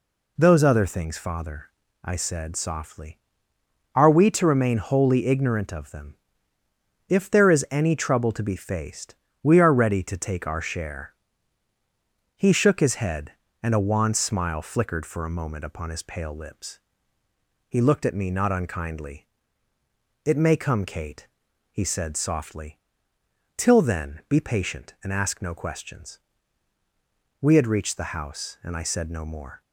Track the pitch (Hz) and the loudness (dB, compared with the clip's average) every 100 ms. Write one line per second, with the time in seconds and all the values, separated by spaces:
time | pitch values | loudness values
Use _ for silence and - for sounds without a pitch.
0 | _ _ _ - 170 165 147 113 95 92 | _ _ _ 2 6 8 6 4 2 -2
1 | 82 - 90 85 78 73 - _ _ _ | -8 -6 -6 -6 -8 -12 -16 _ _ _
2 | - 87 - 87 80 85 - 80 76 - | -8 -6 -6 -6 -8 -8 -6 -8 -10 -16
3 | 80 - _ _ _ _ _ _ _ 131 | -18 -18 _ _ _ _ _ _ _ 4
4 | 156 156 208 - 170 135 127 113 - 135 | 6 8 4 4 2 2 2 0 0 2
5 | 135 127 117 135 135 110 95 80 71 76 | 4 4 2 0 0 -2 -4 -10 -12 -16
6 | 73 - _ _ _ _ _ _ _ _ | -18 -20 _ _ _ _ _ _ _ _
7 | _ 185 - 208 196 156 - 143 160 156 | _ -2 2 6 6 6 2 0 2 0
8 | - 127 120 110 104 92 - 92 73 - | 0 0 0 -2 -4 -6 -6 -8 -8 -14
9 | - _ _ _ 143 175 170 127 110 101 | -20 _ _ _ 4 6 6 6 4 0
10 | - 92 - 90 78 80 - 90 76 69 | -2 -8 -6 -6 -4 -6 -6 -8 -8 -10
11 | 71 _ _ _ _ _ _ _ _ _ | -16 _ _ _ _ _ _ _ _ _
12 | _ _ _ _ 196 180 208 190 147 - | _ _ _ _ 2 4 4 4 0 0
13 | 101 78 73 _ _ _ 117 110 98 107 | -4 -6 -10 _ _ _ 0 0 2 2
14 | 110 107 - 98 85 78 - 120 - 85 | 2 0 -2 -2 -2 -4 -4 -4 -2 -4
15 | 80 87 82 85 80 78 78 - 82 80 | -6 -8 -6 -6 -8 -10 -12 -10 -10 -10
16 | - - 78 76 73 - - - _ _ | -10 -10 -10 -10 -14 -16 -18 -18 _ _
17 | _ _ _ _ _ _ _ 123 123 139 | _ _ _ _ _ _ _ 0 2 2
18 | 131 98 95 92 101 92 90 - 82 78 | -2 -4 -4 -2 0 -2 -4 -6 -8 -8
19 | 73 71 _ _ _ _ _ _ _ _ | -12 -14 _ _ _ _ _ _ _ _
20 | _ _ 143 151 160 156 - 113 92 85 | _ _ -2 2 4 2 2 0 -2 -8
21 | 76 71 _ _ _ _ _ - 95 - | -10 -12 _ _ _ _ _ -6 -4 -4
22 | 80 76 - 80 - 80 78 _ _ _ | -4 -6 -4 -6 -6 -14 -14 _ _ _
23 | _ _ _ _ _ - - 240 139 87 | _ _ _ _ _ 0 6 6 6 0
24 | 71 73 _ 147 - 113 90 69 - _ | -4 -12 _ -2 0 -4 -4 -10 -16 _
25 | 98 98 95 - 90 82 87 - - - | -6 -4 -4 -4 -8 -8 -8 -10 -14 -18
26 | 78 - _ _ _ _ _ _ _ _ | -20 -20 _ _ _ _ _ _ _ _
27 | _ _ _ _ 139 156 117 107 - - | _ _ _ _ 4 4 4 0 -2 -8
28 | 82 82 73 - - - 87 82 82 - | -8 -6 -8 -10 -14 -12 -10 -8 -6 -6
29 | 82 82 78 78 67 - _ | -6 -8 -8 -10 -12 -18 _